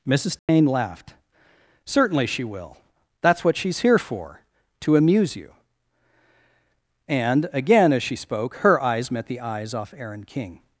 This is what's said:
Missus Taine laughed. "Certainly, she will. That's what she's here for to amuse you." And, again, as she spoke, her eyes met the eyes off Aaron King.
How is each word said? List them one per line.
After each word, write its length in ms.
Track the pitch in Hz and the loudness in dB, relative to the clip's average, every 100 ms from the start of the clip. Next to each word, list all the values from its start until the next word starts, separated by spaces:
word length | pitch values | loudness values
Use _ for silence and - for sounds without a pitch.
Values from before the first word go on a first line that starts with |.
Missus 320 | - 135 185 | 0 -2 -2
Taine 300 | - - 160 | -6 2 4
laughed. 480 | 147 131 107 82 - _ _ _ _ _ _ _ | 4 2 -4 -10 -20 _ _ _ _ _ _ _
"Certainly, 400 | - 277 240 156 | -2 0 2 0
she 180 | 117 - | -2 -4
will. 340 | 117 98 80 - _ _ _ _ | -8 -10 -14 -20 _ _ _ _
That's 220 | 170 175 | 2 4
what 120 | 175 | 0
she's 240 | - 190 170 | 0 -4 0
here 200 | 240 226 | 2 2
for 420 | - 104 76 - _ _ _ _ | 0 -10 -10 -18 _ _ _ _
to 140 | - | 2
amuse 400 | 151 160 208 190 | 4 6 4 0
you." 180 | 104 73 _ _ _ _ _ _ _ _ _ _ _ _ _ _ _ - | -6 -18 _ _ _ _ _ _ _ _ _ _ _ _ _ _ _ -6
And, 420 | 139 117 135 165 | -2 0 0 0
again, 400 | 139 135 226 175 | -6 2 4 6
as 80 | 131 | 2
she 140 | - | -2
spoke, 400 | 120 - 110 120 - | -10 -8 -6 -6 0
her 240 | 202 156 | 2 2
eyes 300 | 127 113 123 | 0 -4 -4
met 160 | 120 - | -8 -8
the 120 | 123 | -10
eyes 340 | 117 107 110 | -8 -8 -8
off 200 | 117 104 | -10 -10
Aaron 300 | - 113 104 | -14 -14 -14
King. 380 | 101 143 98 82 _ _ | -12 -12 -12 -16 _ _